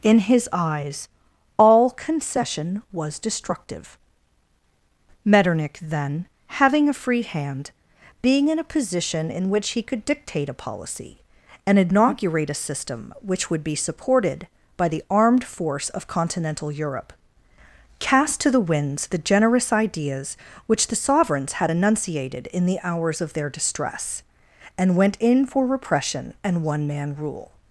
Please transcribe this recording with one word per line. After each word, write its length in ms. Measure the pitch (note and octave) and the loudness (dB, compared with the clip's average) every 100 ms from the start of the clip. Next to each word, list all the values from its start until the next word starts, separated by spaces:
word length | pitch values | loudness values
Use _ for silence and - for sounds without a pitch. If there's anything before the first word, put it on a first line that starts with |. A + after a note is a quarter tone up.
In 140 | G#3+ A3+ | 6 6
his 300 | G3 B3 - | 6 2 2
eyes 580 | F3 E3 D3+ C#3+ C#3+ - _ _ _ _ - | -4 -2 -2 -6 -10 -14 _ _ _ _ 6
all 320 | A3 A3+ B3 | 8 8 6
concession 880 | - - D#4+ - C4 A#3+ - D#3+ G3+ _ | 0 -4 -2 -2 -2 -2 -4 -6 -6 _
was 280 | F3 D3+ - | -6 -6 -6
destructive. 800 | A3 - - F3 - D#2+ - - _ _ _ _ _ _ _ _ _ _ _ _ | -6 -6 -6 -8 -8 -16 -16 -20 _ _ _ _ _ _ _ _ _ _ _ _
Metternich, 560 | G#3 G#3 F3+ E3 D3+ - | 4 6 6 0 -4 -8
then, 440 | D#3 D#3 C#3+ D3 F3+ _ _ | -8 -4 -4 -6 -8 _ _
having 420 | - C4+ D4+ D4 | 2 4 4 2
a 60 | |
free 300 | C4+ - A#3+ | 0 -2 -2
hand, 480 | A#3 E3 C#3+ C3+ D3 _ _ _ - _ | -2 -6 -6 -8 -10 _ _ _ -20 _
being 260 | B3 C4+ D4 | 2 4 2
in 100 | D#4+ | 0
a 140 | D#4+ | -2
position 580 | D#4 A3+ F3 - D#3+ D#3+ | -4 -2 -4 -2 -4 -4
in 200 | - F#3+ | -4 -2
which 220 | G#3 G#3 | -2 -2
he 100 | A#3 | -6
could 240 | A3+ A#3+ - | -4 -6 -4
dictate 420 | D4 - D#3+ C#3+ | -4 -4 -6 -6
a 60 | |
policy 680 | B2+ C#3+ G2+ - - - - _ _ _ - - | -8 -10 -10 -12 -14 -14 -20 _ _ _ -8 4
and 120 | G3+ | 4
inaugurate 720 | F3+ G3 A3 D3 F#3+ D#3+ D3 | 6 4 4 2 -2 0 -2
a 140 | D3 | -6
system 500 | - C#3 - A#2+ A2 - | -6 -8 -8 -10 -12 -14
which 300 | G3 F#3 - | -6 -4 -2
would 120 | E3 | -4
be 140 | D3+ D3+ | -2 -4
supported 720 | - - - B3+ F#3+ - - _ _ - | -6 -6 2 2 2 -6 -14 _ _ -4
by 100 | F3 | -2
the 160 | D#3 - | -2 0
armed 340 | G3+ A3+ B3 | 4 6 4
force 460 | - - D#3+ C#3+ - | 0 -6 -4 -4 -6
of 180 | F#3 - | -10 -6
continental 640 | F3+ E3 - D#3+ D3+ D3+ | -2 -2 -2 -4 -4 -8
Europe, 400 | D3 D3+ B2+ - - _ _ _ _ - - _ _ | -6 -6 -6 -12 -20 _ _ _ _ -20 -20 _ _
cast 400 | - C4+ D4 - | 2 2 2 0
to 100 | D4 | 2
the 120 | B3 | 2
winds 460 | E3+ D3+ C#3+ C#3+ - | 2 0 -2 -6 -6
the 100 | F3 | -6
generous 560 | - G3 A3+ B3 - | 2 4 4 2 2
ideas 640 | G#3+ A3 E3 C#3+ C3+ C#3 - - - - | 0 0 -4 -6 -6 -10 -14 -20 -18 -2
which 220 | A3 - | 0 0
the 80 | A3+ | -2
sovereigns 580 | - C#4+ E4 C#3+ C3+ | 2 2 2 0 -2
had 180 | - E3 | -4 0
enunciated 760 | E3+ G3+ A3 - D#3 C3 C3+ - | 2 2 2 0 -6 -6 -10 -6
in 140 | F3+ F3 | -2 0
the 120 | F#3 | 0
hours 360 | F3+ E3+ E3 D#3 | -4 -2 -2 -2
of 140 | D#3+ | -4
their 160 | D#3+ D3 | -4 -6
distress, 720 | C#3 - - - - - - _ _ _ _ - - | -4 -6 -4 -6 -6 -10 -12 _ _ _ _ -14 0
and 200 | F#3 F3+ | 2 4
went 200 | G3+ - | 2 2
in 280 | A#3 B3+ C4+ | 4 4 4
for 180 | C4+ | 0
repression 720 | B3+ C4 - D3 - C#3 B2 - | 0 -2 0 -2 -2 -8 -10 -6
and 200 | G3+ F3 | -2 -2
one 240 | D#3 D3 D3 | 0 -2 -2
man 280 | D3 C#3+ | -4 -6
rule. 420 | C#3+ D3+ - - _ _ | -6 -8 -8 -14 _ _